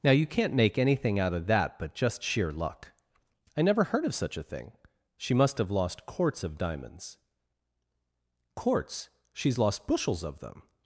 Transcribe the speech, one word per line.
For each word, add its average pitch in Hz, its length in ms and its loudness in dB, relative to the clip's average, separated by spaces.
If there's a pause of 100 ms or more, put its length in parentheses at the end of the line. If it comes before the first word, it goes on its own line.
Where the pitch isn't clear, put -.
Now 143 80 6
you 147 140 6
can't 226 280 0
make 113 240 4
anything 127 420 2
out 92 140 2
of 85 140 -2
that 104 300 2
but 78 160 -8
just - 300 -2
sheer 90 280 0
luck." 78 400 -6 (640)
"I 151 60 0
never 202 240 4
heard 311 200 -2
of - 100 -2
such - 220 -4
a 80 60 -6
thing. 67 300 -12 (440)
She - 160 -2
must 135 240 4
have 98 120 0
lost 95 360 -2
quarts - 380 -2
of 78 140 -6
diamonds." 76 600 -8 (1400)
"Quarts, - 540 -2 (240)
she's 127 240 0
lost 107 300 0
bushels 104 360 -2
of 73 160 -8
them. - 240 -16 (220)